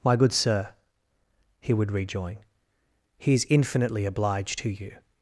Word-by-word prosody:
'My 125 -2 +5
good 130 -1 +4
sir,' 105 -5 +1 0.9
he - - -1
would 105 -2 0
rejoin, 95 0 -5 0.8
'he 140 - +3
is 125 -1 +2
infinitely 125 -7 +2
obliged 100 0 -2
to 115 - -4
you. 100 -1 -11
105 Hz, 140 wpm, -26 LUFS, 100-125 Hz, 0.9 s, My